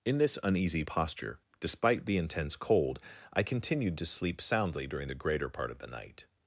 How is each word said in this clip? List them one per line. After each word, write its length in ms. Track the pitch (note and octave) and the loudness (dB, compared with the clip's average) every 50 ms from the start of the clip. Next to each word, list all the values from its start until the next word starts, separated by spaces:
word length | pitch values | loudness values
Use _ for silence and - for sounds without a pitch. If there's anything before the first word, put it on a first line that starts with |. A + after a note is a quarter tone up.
| _ | _
In 140 | A#2 C3+ | 0 4
this 220 | D3 D3+ C#3+ - - - | 4 4 4 4 2 2
uneasy 400 | G2 F#2+ F2+ F#2 E2+ D#2+ D#2+ | 2 4 4 2 2 2 0
posture, 580 | D2+ - - E2+ D#2+ D#2 - - B1 G#1+ A#1+ - _ _ _ _ | -2 0 0 0 0 0 -2 -6 -8 -10 -10 -12 _ _ _ _
despite 460 | - G#2+ - - - A#2 B2 - - | -4 -4 -2 2 4 4 4 4 2
the 120 | - G2+ | 0 2
intense 380 | F#2 E2 D#2 - E2+ D2+ D2 - | 2 0 0 -2 -4 -4 -4 -6
cold, 440 | - - - A2+ F#2 D2 C2 C2 - - - - - - - - | -8 2 4 4 4 6 2 -2 -6 -12 -18 -20 -20 -20 -2 -2
I 100 | - G#2 | 0 0
continued 540 | - B2+ A#2+ - - D#3+ D3 A#2+ F#2+ E2+ | 2 0 -2 0 0 0 2 2 0 0
to 80 | - F2 | -2 -2
sleep 340 | - - - F#2 F2 E2 - | -4 -2 -2 -2 -2 -2 -2
soundly 480 | - - A#2+ A2 G#2 F2+ D2+ D2 C2+ | 0 0 2 2 2 0 -2 -4 -4
during 220 | C#2 D2 C#2 C#2+ C#2 | -4 -4 -4 -4 -6
the 60 | C#2 | -8
greater 320 | C2 - D#2 D2+ D2 C#2 C2+ | -4 -2 0 0 0 -2 -4
part 240 | - - C2 A#1+ | -4 -6 -6 -6
of 80 | A#1+ - | -6 -10
the 80 | C2 A#1+ | -12 -12
night. 400 | A#1+ A1+ G#1 G1+ - - - _ _ _ _ | -12 -12 -14 -14 -18 -20 -20 _ _ _ _